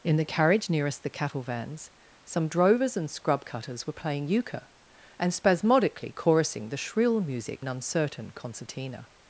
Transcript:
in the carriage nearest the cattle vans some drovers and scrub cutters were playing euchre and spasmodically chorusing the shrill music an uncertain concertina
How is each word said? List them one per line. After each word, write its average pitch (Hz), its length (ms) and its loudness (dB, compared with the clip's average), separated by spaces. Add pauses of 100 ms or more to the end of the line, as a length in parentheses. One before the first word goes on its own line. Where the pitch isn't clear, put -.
in 156 140 4
the 156 80 2
carriage 175 440 4
nearest 147 340 0
the 151 60 -4
cattle 139 320 -4
vans 120 500 -8 (320)
some 160 240 -2
drovers 202 480 4
and 160 140 -2
scrub - 360 -2
cutters 120 400 -8
were 151 80 -6
playing 143 340 -4
euchre - 420 -2 (500)
and 175 140 0
spasmodically 202 840 2
chorusing 156 540 2
the 139 80 -6
shrill 226 440 0
music 131 440 -6
an 135 80 -8
uncertain 131 640 -2
concertina 120 800 -10 (200)